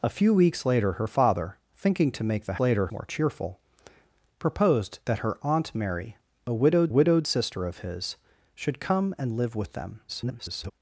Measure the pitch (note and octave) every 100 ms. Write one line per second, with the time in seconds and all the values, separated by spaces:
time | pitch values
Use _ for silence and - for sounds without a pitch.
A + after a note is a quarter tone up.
0 | A2+ - G#3 G3+ F3 - C3 B2 G2+ -
1 | A2 - B2 F#2 F2 - _ _ G3 F#3
2 | D3 - A2 G#2+ - F#2+ B2+ G#2 F#2+ G#2+
3 | - - D#3 - F2+ - _ _ - _
4 | _ _ _ _ D#3+ - G3+ B2 G2+ -
5 | - A2 A2 - C#3+ D#3+ D#3 - G2+ F2
6 | A2+ - _ _ - A#2 C#3 E3+ E3+ A#2+
7 | D#3+ E3 D3+ B2+ - - F2+ - F#2+ F2
8 | - - _ _ _ - - C3 - F#3+
9 | G3 - C3 A2+ A#2+ A2+ G2+ - - A2
10 | - - A#2+ - - - G2 _